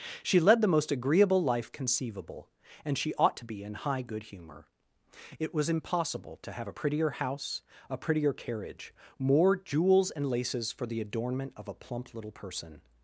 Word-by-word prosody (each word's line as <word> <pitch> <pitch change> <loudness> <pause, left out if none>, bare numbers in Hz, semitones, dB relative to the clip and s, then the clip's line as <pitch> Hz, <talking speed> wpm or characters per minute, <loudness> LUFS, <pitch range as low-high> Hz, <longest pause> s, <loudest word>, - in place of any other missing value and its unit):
She 185 - +5
led 215 +7 +7
the 215 - +5
most 155 -4 +3
agreeable 180 +8 +4
life 120 -5 -1
conceivable, 120 - -3 0.4
and - - -1
she - - -1
ought - - +4
to 120 - -10
be 105 -3 -9
in 105 +1 -9
high 135 +3 -3
good 110 -3 -8
humor. 85 -8 -16 0.7
It 160 0 -4
was 150 +1 +1
impossible 165 0 -2
to - - -9
have - - -7
a - - -8
prettier 150 +1 0
house, 135 +2 -4 0.3
a 130 - -4
prettier 150 0 +1
carriage, 115 -5 -8 0.3
more 150 +9 +5
jewels 190 +1 +3
and 145 -2 -3
laces 120 -2 -2
for 125 - -6
the 115 -1 -4
adornment 125 +5 -4
of - - -12
a - - -7
plump 125 -1 -10
little 110 -1 -9
person. 85 -7 -9
130 Hz, 180 wpm, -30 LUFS, 115-160 Hz, 0.7 s, led